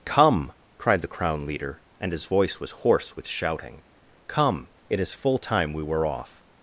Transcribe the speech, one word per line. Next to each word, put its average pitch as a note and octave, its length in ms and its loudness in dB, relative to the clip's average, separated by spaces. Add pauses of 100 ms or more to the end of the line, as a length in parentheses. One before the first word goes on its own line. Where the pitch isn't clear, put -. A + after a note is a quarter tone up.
come!" B2 460 4 (260)
cried G2+ 240 2
the D#2+ 60 -6
crown D#2 380 -2
leader, D2 360 -8 (180)
and F#2+ 120 -4
his E2 140 -4
voice F#2+ 340 0
was - 120 -10
hoarse - 440 2
with - 120 -12
shouting. D#2+ 560 -6 (440)
"Come! C3 420 0 (200)
It F#2+ 120 0
is F#2 120 -2
full C3+ 260 0
time E2+ 340 0
we D#2 100 -4
were D#2 240 0
off!" - 380 -6 (180)